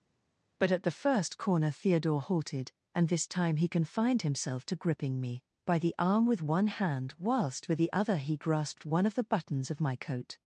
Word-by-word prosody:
But 190 -1 +4
at 180 0 +2
the 175 - +1
first 240 - +1
corner 170 -7 +2
Theodore 160 -1 +2
halted, 145 -5 -3 0.2
and 170 -2 +3
this 170 -3 +1
time 170 -4 0
he 175 +2 +3
confined 225 +8 +1
himself 135 -3 -2
to 185 - -3
gripping 145 -6 -2
me 125 +1 -6 0.2
by 175 -2 +3
the 170 +1 0
arm 200 +6 +4
with 235 -7 +2
one 160 +7 +2
hand 150 -11 -2
whilst 210 - -1
with 165 -2 +1
the 165 +1 +1
other 205 0 +2
he 150 +2 -2
grasped 155 -1 -2
one 165 +6 +2
of 215 - 0
the 250 - +1
buttons 155 - -2
of 160 - -5
my 135 -5 0
coat. 125 -1 -7
165 Hz, 200 wpm, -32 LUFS, 145-190 Hz, 0.2 s, But